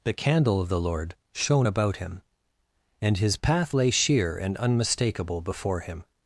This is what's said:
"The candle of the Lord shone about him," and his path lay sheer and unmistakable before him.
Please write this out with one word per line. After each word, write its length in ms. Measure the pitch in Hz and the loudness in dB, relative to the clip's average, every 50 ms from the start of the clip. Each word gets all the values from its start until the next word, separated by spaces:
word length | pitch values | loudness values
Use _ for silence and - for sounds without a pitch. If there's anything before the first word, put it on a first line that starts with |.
| _ | _
"The 100 | 117 104 | -4 -4
candle 460 | - - 139 156 165 147 117 98 95 | -2 0 2 2 4 4 4 2 2
of 100 | 90 87 | 0 0
the 120 | 92 87 | -2 0
Lord 320 | 85 85 85 80 80 85 - _ _ _ | 0 -2 -2 -4 -6 -8 -12 _ _ _
shone 360 | _ - - - 143 143 127 | _ -6 0 2 2 2 2
about 320 | 110 95 113 107 101 95 | 2 0 0 0 0 -2
him," 260 | - 92 87 90 92 _ _ _ _ _ _ _ _ _ _ _ _ _ _ _ _ | -4 -8 -10 -10 -14 _ _ _ _ _ _ _ _ _ _ _ _ _ _ _ _
and 160 | 110 107 104 | 0 2 2
his 200 | 92 107 107 98 | 4 2 0 0
path 380 | - - 139 156 175 175 - | 0 2 2 2 2 2 0
lay 160 | - 135 127 127 | 2 2 2 4
sheer 480 | 117 - - - 147 123 92 82 78 | 2 2 2 4 2 2 2 0 -2
and 180 | - 92 95 98 - | -2 -4 -4 -2 0
unmistakable 800 | 123 123 123 117 113 - - - 123 113 - - 92 87 110 104 | 0 2 2 2 2 0 -2 0 -2 -2 -2 -4 -6 -4 -4 -6
before 400 | 87 95 95 - - 101 92 87 | -4 -6 -8 -4 -4 -2 -2 -2
him. 240 | - - 85 85 - _ _ _ _ | -4 -8 -12 -12 -14 _ _ _ _